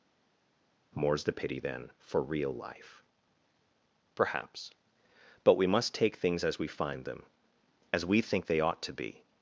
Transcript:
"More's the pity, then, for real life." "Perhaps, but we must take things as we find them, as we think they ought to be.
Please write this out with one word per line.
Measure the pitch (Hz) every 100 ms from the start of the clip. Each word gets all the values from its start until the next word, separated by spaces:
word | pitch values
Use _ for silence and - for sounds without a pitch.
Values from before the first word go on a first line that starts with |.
| _ _ _ _ _ _ _ _ _
"More's | 73 73 76
the | -
pity, | - - 65
then, | 71 62 60 _
for | - 82
real | 67 78 69
life." | 60 - - - - _ _ _ _ _ _ _ _ _ _ _ -
"Perhaps, | - 67 - - - _ _ _ _ _ - -
but | 107 92
we | 92
must | 104 -
take | - 110 -
things | 90 87
as | 82 76
we | 78
find | - 76 67 64
them, | 62 - _ _ _ _ _ _
as | 85
we | 85 107
think | - 95 -
they | 80
ought | 80 82
to | -
be. | 67 58 - _ _